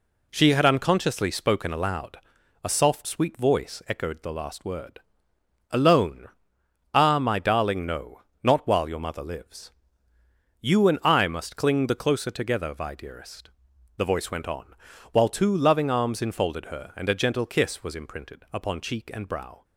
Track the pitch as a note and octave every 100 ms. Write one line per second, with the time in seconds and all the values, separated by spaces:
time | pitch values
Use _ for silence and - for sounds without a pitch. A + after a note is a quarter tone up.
0 | _ _ _ - D3+ C#3 C#3+ C3+ - F3+
1 | - - F#2+ - - G#2 E2+ D#2+ G2 F2
2 | - - _ _ _ _ G#2 - D3 -
3 | - - E3 - C3 A2+ - - - A2
4 | E2+ D2+ E2+ D#2+ D2 - F#2+ F2+ - -
5 | _ _ _ _ _ _ _ B2 D3+ D#3+
6 | F2+ B1 - _ _ _ _ _ _ C3+
7 | D3+ D3 B2+ G#2 G#2 A2+ G#2 F#2+ E2+ D#2+
8 | B1 - _ _ A#2 D3 - G2 D#2 D#2+
9 | D#2+ D#2+ D2+ E2 - - - _ _ _
10 | _ _ _ _ _ _ A2+ G#3 G3 D3+
11 | D3+ D3+ F#2 E2 - - C#3+ C#3 C3 A#2+
12 | D3+ C#3 - - A2+ A#2 E2 C#2+ D2+ C#2
13 | C#2+ B1+ - - - _ _ _ _ -
14 | F#2 F2+ - E2+ E2+ C#2+ - _ - -
15 | - A2+ A#2 - G3+ F#3+ C#3+ D#3 D3 B2
16 | A#2+ A2+ A2+ - F2+ D#2 - C2+ C2+ -
17 | F#2+ G2 B2 A#2+ A#2 - B2 - E2+ D#2+
18 | D2 D#2+ C#2+ - _ G#2+ G2+ F2 - A#2
19 | - A2 G2 D2+ B1 - _